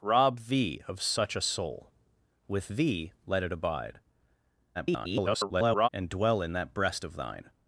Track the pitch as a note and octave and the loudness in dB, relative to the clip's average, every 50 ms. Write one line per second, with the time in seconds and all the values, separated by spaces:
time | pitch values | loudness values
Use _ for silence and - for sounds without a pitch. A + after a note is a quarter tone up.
0 | G#2 G#2 A2+ B2 C3+ C3+ B2+ A#2 A2+ A2+ C3+ C3+ A#2+ F2+ B1+ - - - F#2 F#2 | 2 4 6 6 6 6 2 0 -2 0 2 2 2 2 -2 -6 -8 -10 -8 -4
1 | - - - - G#2+ - - G#2 - - - - F#2 D2+ A1+ G1+ - - _ _ | -2 -2 2 2 0 0 0 -2 -2 -2 -2 -2 -4 -4 -6 -8 -14 -20 _ _
2 | _ _ _ _ _ _ _ _ _ - G2 G2 - - G2+ A2+ D#3+ D#3+ G#2 E2 | _ _ _ _ _ _ _ _ _ -4 -4 -2 -2 -2 -2 0 2 2 2 -2
3 | D#2+ F2 _ _ _ - F#2+ F#2+ F2+ E2+ F2+ E2 F2+ F2 D#2+ C2+ A1+ A1 - - | -4 -8 _ _ _ -2 0 0 0 -2 -2 -2 -2 -2 -2 -2 -6 -8 -10 -16
4 | _ _ _ _ _ _ _ _ _ _ _ _ _ _ _ F2 D#2 - - B1 | _ _ _ _ _ _ _ _ _ _ _ _ _ _ _ -4 -2 -2 -2 -2
5 | G#1+ E2+ F#2+ G#2+ F#2+ G2 G#2 - - G2 F#2+ F2+ A2+ A#2 F#2+ G2+ A2+ A#2+ - G2+ | -2 -2 -2 0 2 2 0 0 -2 0 2 2 4 4 4 4 2 2 2 -2
6 | F#2 D#2+ - F#2 G#2+ A2+ A2+ G2+ F2 E2 E2+ F2+ F2 - - G2+ G2 F#2 - - | -4 -4 -2 0 2 2 2 2 0 -2 -2 -4 -4 -4 -2 0 0 0 0 -2
7 | - E2 E2+ D#2 C2 A1+ G1+ G1+ - - _ _ _ | -10 -10 -8 -8 -8 -8 -8 -12 -14 -18 _ _ _